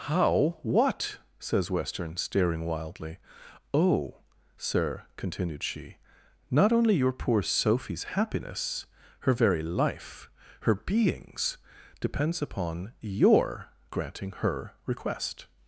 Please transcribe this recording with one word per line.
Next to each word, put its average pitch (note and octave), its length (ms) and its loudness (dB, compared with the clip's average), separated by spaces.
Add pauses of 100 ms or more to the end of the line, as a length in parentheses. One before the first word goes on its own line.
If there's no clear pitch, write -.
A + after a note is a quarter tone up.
"How! C#3+ 580 2
what!" G#3 560 0 (200)
says F#2+ 300 0
Western, E2 480 -4
staring E2+ 480 0
wildly. D#2+ 540 -6 (520)
"Oh! C#3+ 440 2 (420)
sir," - 460 0 (120)
continued E2+ 460 -4
she, - 360 -10 (520)
"not F3 240 4
only A#3 220 4
your B2+ 160 2
poor A#2 320 0
Sophy's - 640 0 (100)
happiness; - 720 -4 (340)
her C3 120 2
very G2+ 280 4
life, F#2+ 720 -4 (300)
her A2+ 120 4
beings, - 840 -2 (400)
depends - 420 -2
upon F2+ 580 -4
your G#2 680 4 (240)
granting F#2 400 -4
her C#2+ 420 -2 (120)
request. - 640 -6 (200)